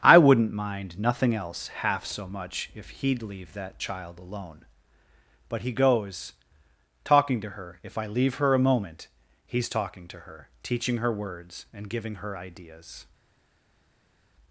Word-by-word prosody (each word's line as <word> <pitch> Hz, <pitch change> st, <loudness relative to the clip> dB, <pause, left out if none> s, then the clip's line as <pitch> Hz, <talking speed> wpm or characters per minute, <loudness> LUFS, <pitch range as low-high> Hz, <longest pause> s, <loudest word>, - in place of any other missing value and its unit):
"I 170 Hz, -, +13 dB
wouldn't 135 Hz, -9 st, +8 dB
mind 100 Hz, -4 st, -6 dB
nothing 120 Hz, +2 st, +2 dB
else 85 Hz, -5 st, -6 dB
half -, -, -2 dB
so 105 Hz, -2 st, -6 dB
much 90 Hz, -2 st, -6 dB
if -, -, -14 dB
he'd 135 Hz, -3 st, -1 dB
leave 95 Hz, -6 st, -10 dB
that 100 Hz, -2 st, -9 dB
child 90 Hz, -3 st, -6 dB
alone. 90 Hz, -3 st, -12 dB, 0.8 s
But -, -, -4 dB
he 125 Hz, 0 st, -3 dB
goes 115 Hz, -8 st, +2 dB, 0.7 s
talking 145 Hz, -5 st, +5 dB
to 105 Hz, 0 st, -8 dB
her 90 Hz, -3 st, -12 dB
if -, -, -14 dB
I 110 Hz, 0 st, -2 dB
leave 125 Hz, +5 st, +1 dB
her 140 Hz, -1 st, +4 dB
a -, -, +4 dB
moment 120 Hz, -11 st, +1 dB, 0.4 s
he's 120 Hz, -1 st, -1 dB
talking 95 Hz, -3 st, -4 dB
to -, -, -13 dB
her, -, -, -17 dB
teaching 120 Hz, 0 st, -1 dB
her 120 Hz, +1 st, +1 dB
words 90 Hz, -5 st, -8 dB
and 105 Hz, -1 st, -11 dB
giving 110 Hz, -2 st, -5 dB
her 105 Hz, -1 st, -7 dB
ideas!" 80 Hz, -7 st, -14 dB
105 Hz, 155 wpm, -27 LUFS, 90-120 Hz, 0.8 s, I